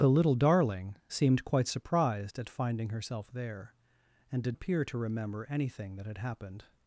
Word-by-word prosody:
The 140 - +8
little 155 +2 +7
darling 120 - +4
seemed 130 -3 +4
quite 135 -4 +2
surprised 125 -10 0
at 120 - -7
finding 115 -3 -2
herself 110 -1 -6
there, 120 -5 -8 0.6
and 130 -2 -1
did 120 -1 -3
appear 155 +5 -1
to 120 - -5
remember 110 -1 -4
anything 125 -9 -4
that 100 +1 -11
had 105 -2 -9
happened. 105 -4 -8
120 Hz, 165 wpm, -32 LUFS, 105-135 Hz, 0.6 s, The